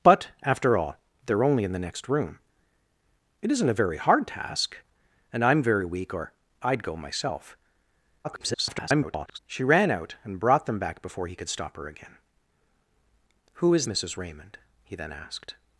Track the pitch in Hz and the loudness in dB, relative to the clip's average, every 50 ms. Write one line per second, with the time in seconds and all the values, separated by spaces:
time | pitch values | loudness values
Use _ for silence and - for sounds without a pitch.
0 | _ 175 190 185 - - _ _ - 139 131 - - 131 117 92 80 73 - _ | _ 10 8 8 4 -14 _ _ -2 -2 -2 2 4 4 4 4 2 -2 -6 _
1 | _ _ _ _ _ - 107 101 123 143 143 123 101 92 92 90 90 87 - - | _ _ _ _ _ -2 0 2 4 4 2 2 0 -2 -2 -4 -6 -6 -8 -12
2 | - - 135 151 113 78 - - _ _ _ _ _ _ _ _ _ _ _ _ | -4 -2 -2 -2 -2 -4 -8 -16 _ _ _ _ _ _ _ _ _ _ _ _
3 | _ _ _ _ _ _ _ _ - 220 294 247 202 127 107 - 107 90 78 73 | _ _ _ _ _ _ _ _ -2 -2 0 2 2 2 4 4 2 2 0 0
4 | - 151 208 294 233 - - - 71 - - - - - - - _ _ _ _ | 4 4 4 4 4 -4 -8 -10 -10 -6 -4 -4 -4 -4 -6 -20 _ _ _ _
5 | _ _ _ _ _ _ - 117 117 123 147 156 127 117 110 101 92 85 87 90 | _ _ _ _ _ _ 0 2 4 6 4 4 4 4 2 2 0 -2 -4 -6
6 | 92 - - 87 78 - _ _ _ _ _ _ - 123 135 117 - - 80 82 | -6 -6 -6 -6 -6 -8 _ _ _ _ _ _ -2 -2 -2 0 -2 -6 -8 -8
7 | 73 71 - - - 131 80 71 - - - _ _ _ _ _ _ _ _ _ | -10 -8 -8 -4 -4 -4 -6 -6 -10 -18 -20 _ _ _ _ _ _ _ _ _
8 | _ _ _ _ - 151 - - - - - - - - - - - - - 151 | _ _ _ _ -10 -10 -10 -6 -6 -6 -4 -2 -4 -4 -4 -8 -8 -4 -4 -4
9 | 139 - - 76 73 - - - _ _ - - 131 127 151 180 214 180 113 87 | -4 -2 -6 -8 -8 -10 -14 -20 _ _ -8 -4 2 4 4 4 4 2 0 -2
10 | 80 - - - _ 107 95 90 95 120 131 151 - - 117 101 95 80 80 - | -4 -10 -12 -14 _ -10 -6 0 4 4 4 4 2 -2 -4 -2 -4 -6 -6 -8
11 | - 95 - 98 90 85 90 - 90 - - - 87 76 _ - 73 76 80 - | -12 -12 -8 -6 -8 -8 -8 -10 -8 -8 -8 -8 -8 -10 _ -12 -12 -12 -12 -16
12 | - - - _ _ _ _ _ _ _ _ _ _ _ _ _ _ _ _ _ | -20 -20 -20 _ _ _ _ _ _ _ _ _ _ _ _ _ _ _ _ _
13 | _ _ _ _ _ _ _ _ _ _ _ - 175 175 170 165 135 120 98 - | _ _ _ _ _ _ _ _ _ _ _ 2 4 4 4 4 2 0 -4 -4
14 | - 87 - 95 90 85 76 76 76 101 - - _ _ _ _ _ _ 98 82 | -4 -6 -8 -8 -10 -10 -12 -16 -18 -20 -20 -20 _ _ _ _ _ _ -10 -10
15 | 78 78 73 71 - - - - - - - _ _ _ _ | -10 -10 -10 -12 -12 -14 -14 -14 -14 -16 -20 _ _ _ _